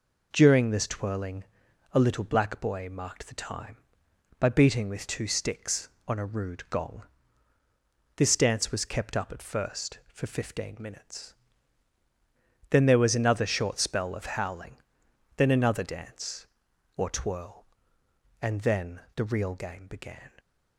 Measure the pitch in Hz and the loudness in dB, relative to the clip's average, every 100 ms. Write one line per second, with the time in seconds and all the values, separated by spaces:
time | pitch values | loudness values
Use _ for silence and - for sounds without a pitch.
0 | _ _ _ - 147 131 117 104 - - | _ _ _ 6 8 8 4 0 -2 -6
1 | 101 98 95 98 - _ _ _ _ 139 | -4 -4 -6 -10 -14 _ _ _ _ 2
2 | 123 - 104 110 104 - 113 95 92 92 | 2 0 0 0 0 -4 -6 -6 -8 -10
3 | 92 - - - - 82 - 113 _ _ | -12 -12 -14 -12 -10 -10 -12 -20 _ _
4 | _ _ _ _ 127 131 139 123 101 101 | _ _ _ _ 2 6 6 6 -4 -6
5 | - - 107 - - - - - - _ | -8 -6 -4 -2 -4 -6 -6 -6 -8 _
6 | - 107 101 110 95 87 - 90 82 - | -6 -4 -4 -4 -6 -8 -4 -4 -4 -12
7 | - _ _ _ _ _ _ _ _ _ | -20 _ _ _ _ _ _ _ _ _
8 | _ - 143 - 123 110 - 113 - - | _ 2 2 6 4 2 -2 -4 -4 -4
9 | 110 110 - 98 - 110 98 - - - | -4 -6 -6 -12 -8 -6 -6 -8 -12 -14
10 | _ - 131 - - - 101 104 107 101 | _ -12 -8 -6 -8 -10 -10 -12 -14 -14
11 | _ - - _ _ _ _ _ _ _ | _ -16 -16 _ _ _ _ _ _ _
12 | _ _ _ _ _ _ - 143 135 123 | _ _ _ _ _ _ 2 4 8 6
13 | 117 117 117 113 104 - 101 - - 101 | 6 4 4 4 0 0 -2 -2 -2 -2
14 | 92 90 - - 101 85 - - _ _ | -4 -8 -8 -4 -4 -6 -14 -20 _ _
15 | _ _ _ - 135 131 120 110 90 82 | _ _ _ 2 4 6 4 2 -4 -8
16 | 80 - - - - _ _ _ _ - | -12 -14 -12 -12 -18 _ _ _ _ -4
17 | 92 - 107 90 87 - _ _ _ _ | -4 -2 -4 -6 -10 -20 _ _ _ _
18 | _ _ _ _ 113 107 117 104 85 87 | _ _ _ _ -4 0 0 0 -2 -12
19 | - - 107 117 95 92 90 87 95 101 | -12 -6 -2 -2 -2 -6 -10 -12 -16 -14
20 | - 85 - _ _ _ _ | -14 -16 -20 _ _ _ _